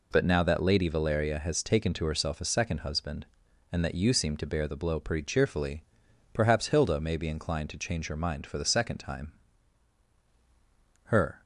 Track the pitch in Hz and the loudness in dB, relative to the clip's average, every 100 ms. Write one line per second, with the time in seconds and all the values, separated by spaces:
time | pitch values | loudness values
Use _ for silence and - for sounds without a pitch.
0 | _ - 87 90 85 82 90 101 87 78 | _ 2 4 4 4 4 4 4 2 0
1 | 78 76 76 76 82 82 - 113 92 82 | 0 2 0 -2 -2 -4 0 2 2 0
2 | 80 76 73 73 76 - 117 78 71 76 | -2 0 -2 -4 -2 -2 -2 -4 -4 -6
3 | 76 80 - _ _ _ _ 87 82 85 | -6 -10 -12 _ _ _ _ -2 -2 2
4 | 107 127 80 73 73 78 76 71 85 78 | 2 2 0 -4 -4 -2 -2 -2 -2 -2
5 | - 80 71 131 135 78 71 76 _ _ | -2 -4 0 0 2 0 -4 -8 _ _
6 | _ _ _ - 113 113 - 151 131 76 | _ _ _ 2 4 4 4 2 4 2
7 | 80 80 80 78 - 80 76 78 - 85 | 0 -2 -2 -4 -4 -4 -4 -8 -6 -4
8 | 80 78 85 71 - 76 73 113 - - | -4 -2 -2 -4 -6 -4 0 0 -2 -8
9 | - 67 78 - _ _ _ _ _ _ | -8 -10 -10 -16 _ _ _ _ _ _
10 | _ _ _ _ _ _ _ _ _ _ | _ _ _ _ _ _ _ _ _ _
11 | - 110 71 - | 0 2 2 -4